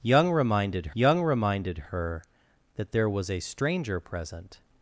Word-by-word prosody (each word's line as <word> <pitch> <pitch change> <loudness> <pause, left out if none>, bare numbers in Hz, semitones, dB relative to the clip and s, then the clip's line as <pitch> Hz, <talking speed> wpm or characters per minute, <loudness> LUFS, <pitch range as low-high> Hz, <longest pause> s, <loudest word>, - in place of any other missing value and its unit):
Young 140 +8 +6
reminded 105 - +1
young 145 +9 +5
reminded 100 - 0
her 85 -2 -5 0.5
that 105 -3 -7
there 110 -2 +2
was 100 -2 -3
a 90 -2 -3
stranger 145 - -2
present. 85 +1 -11
100 Hz, 135 wpm, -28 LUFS, 90-135 Hz, 0.5 s, Young